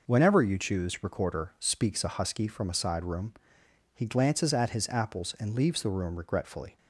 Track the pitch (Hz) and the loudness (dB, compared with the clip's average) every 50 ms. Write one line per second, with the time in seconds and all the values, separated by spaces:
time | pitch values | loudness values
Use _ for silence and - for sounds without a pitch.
0 | _ - 120 123 156 196 208 190 123 98 98 92 - - 104 92 87 87 - - | _ 4 6 6 8 8 8 6 4 4 2 -2 0 0 0 0 0 -2 -4 -4
1 | - 98 - - 98 87 80 80 - 98 _ _ - - - - 123 107 - - | -6 -8 -2 -2 -2 0 0 -2 -6 -6 _ _ -2 -2 0 2 0 0 0 -2
2 | - 131 - - 110 - - - 107 107 - - 107 90 87 - - 92 85 82 | -4 -4 -2 -2 -4 -4 -2 -4 -4 -4 -4 -4 -6 -2 -2 -2 -2 0 -2 -2
3 | 87 87 85 87 98 113 - - _ _ _ _ _ _ _ _ _ _ _ - | -2 -4 -4 -4 -6 -8 -10 -14 _ _ _ _ _ _ _ _ _ _ _ -6
4 | 120 110 - 127 131 143 151 - 170 151 143 120 120 117 - 113 - - - 117 | -6 0 2 2 2 4 2 2 0 2 2 2 0 0 0 -2 -4 0 0 -2
5 | 110 107 - 92 87 - - - 110 104 110 123 135 170 165 - - 110 95 95 | -2 -2 -4 -6 -6 -6 -6 -6 -6 -4 0 2 2 2 0 0 -2 -2 -2 0
6 | 90 85 87 87 82 - 101 87 - - - - 65 - - _ _ | -2 -2 -4 -6 -4 -2 -2 -2 -2 -4 -10 -12 -12 -12 -14 _ _